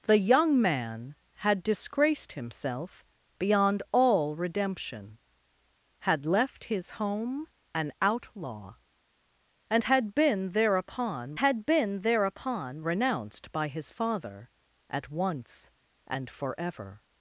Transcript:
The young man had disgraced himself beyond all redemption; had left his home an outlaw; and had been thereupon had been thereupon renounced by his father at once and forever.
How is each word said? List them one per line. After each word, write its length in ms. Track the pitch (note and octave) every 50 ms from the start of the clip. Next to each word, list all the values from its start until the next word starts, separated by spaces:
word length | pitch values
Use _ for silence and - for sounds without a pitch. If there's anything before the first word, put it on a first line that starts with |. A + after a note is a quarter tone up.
| -
The 140 | - G#3+
young 420 | G#3+ F#3+ G3 B3 D4 E4+ D#4+ D4 B3+
man 540 | A3 F#3 D3+ C3 A#2+ A2+ A2+ A2 A#2+ C3+ D3 _ _ _ _
had 280 | - - G#3 G#3 F#3+ -
disgraced 720 | G#3+ G#3 - - - - C#4 D4 D#4 D4+ - - - -
himself 720 | D3 A#2+ A#2+ - - - C3+ B2 B2+ D#3+ G3 - - _ _ _ _ _ _ _
beyond 460 | _ - G3+ G#3 G3+ G3 G3 G3+ G3 - _
all 440 | - B3 C4 B3+ A3 F3 D3 D3 D3+
redemption; 840 | D#3+ F3 F3 E3 G3+ G3+ F#3+ F#3 - - - - G#2+ G2 G#2 G#2+ - _ _ _ _ _ _ _ _ _ _ _ _ _ _ _ _
had 260 | - G3 E3 D3 C#3+
left 400 | D#3 F3 G#3 C4 C4 - - -
his 260 | - A3+ F#3+ F3 -
home 560 | - - A3 G3+ G3+ G#3+ A3+ A#3+ C4 C#4+ D#4+ _ _ _ _ _ -
an 180 | D#3+ D#3 D3 - _
outlaw; 760 | - G3+ A3+ A#3+ - - _ G#3 E3 C3 A2 G#2+ G2+ F#2 - _ _ _ _ _ _ _ _ _ _ _ _ _ _ _ _ _ _ _
and 140 | G#3+ A#3 A3+
had 300 | - C4+ C4 A3+ G3+ -
been 340 | C#4+ D#4 D4+ A3 F#3+ F#3+ F#3
thereupon 840 | F3 G#3+ A3+ A3 G3 F#3 - - - - B3 A3 D#3+ B2+ A#2+ C3+ D3+ -
had 280 | B3+ C#4 C4+ A3 G#3
been 320 | - D#4+ D#4+ A#3+ G3+ G3+ G3
thereupon 840 | F#3 A3 A#3 A3 G3+ G3 _ - - C4 B3 G3 C#3+ B2+ C3 D#3
renounced 720 | D#3 E3 E3+ F#3+ A#3+ C4 A3 C3+ G#2+ G#2 - - - -
by 160 | - D#3 D#3 D3
his 220 | B2+ D#3+ D3 -
father 580 | - - A3+ A3+ A3+ F#3 C#3 G#2 G2+ G2 A2+ _ _ _ _ _ _ _ _ _
at 180 | - C#3+ - B2+
once 600 | D3 D#3+ F#3+ F#3+ E3 C3+ B2 - - - - - _ _ _ _ _ _ _
and 220 | - - C3+ C3 A#2+
forever. 760 | - - C#3+ C3 - - E3+ F3 - - G#2 G2 G2 G#2+ _ _ _ _